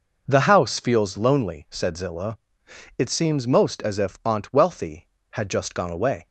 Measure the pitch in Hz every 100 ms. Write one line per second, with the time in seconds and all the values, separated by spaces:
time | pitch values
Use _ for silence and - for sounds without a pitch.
0 | _ _ - 135 139 202 117 - - 117
1 | 101 98 117 143 101 78 - - 92 82
2 | 92 82 101 113 _ _ _ - - -
3 | 127 - 165 151 120 165 160 - 107 101
4 | 98 - 117 110 - 135 175 - 82 80
5 | _ _ _ - 101 104 - - 87 85
6 | 123 101 _